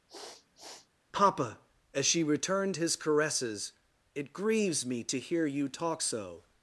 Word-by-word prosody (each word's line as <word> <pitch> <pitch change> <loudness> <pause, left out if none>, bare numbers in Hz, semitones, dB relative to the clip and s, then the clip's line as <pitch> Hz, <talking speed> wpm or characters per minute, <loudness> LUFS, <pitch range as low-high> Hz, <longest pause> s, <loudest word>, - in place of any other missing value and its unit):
Papa," - - +3 0.3
as 140 0 +2
she 170 +4 +6
returned 185 +6 +1
his 165 0 +2
caresses," 150 -9 0 0.4
it 145 -3 -8
grieves 200 - +1
me 125 -2 -4
to 135 - -1
hear 160 +6 -1
you 140 0 -2
talk 165 +3 -3
so. 90 - -3
150 Hz, 125 wpm, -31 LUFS, 130-170 Hz, 0.4 s, she